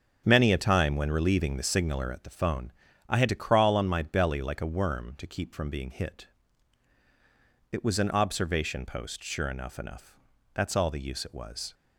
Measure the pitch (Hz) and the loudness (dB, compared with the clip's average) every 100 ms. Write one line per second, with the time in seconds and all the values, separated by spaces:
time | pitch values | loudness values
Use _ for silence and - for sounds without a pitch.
0 | _ _ - 120 117 90 - 95 78 71 | _ _ 4 6 6 4 4 4 4 2
1 | 76 78 85 95 76 67 - 98 85 67 | 0 2 2 2 0 -2 0 0 0 -2
2 | 64 64 - - 87 69 62 _ _ _ | -4 -8 -14 -2 -2 -2 -8 _ _ _
3 | - 113 123 104 - 110 110 104 98 85 | -4 0 0 0 4 6 6 4 2 0
4 | 78 95 85 73 65 76 80 82 95 64 | 0 2 2 0 -4 -4 -4 -2 -2 -2
5 | 58 65 85 - 85 - 76 71 65 - | -8 -14 -12 -8 -8 -6 -6 -6 -8 -8
6 | 87 - - _ _ _ _ _ _ _ | -8 -8 -20 _ _ _ _ _ _ _
7 | _ _ _ _ _ _ _ - 117 95 | _ _ _ _ _ _ _ -2 0 2
8 | 101 104 104 - 85 85 76 65 64 62 | 2 2 0 0 0 0 -2 -6 -8 -10
9 | 58 - - - 71 65 64 - - - | -10 -12 -10 -4 -4 -4 -8 -10 -12 -12
10 | - _ _ _ _ - 98 101 85 73 | -20 _ _ _ _ -6 -2 0 0 -2
11 | 67 64 - 64 55 53 - _ _ | -6 -8 -10 -10 -12 -12 -12 _ _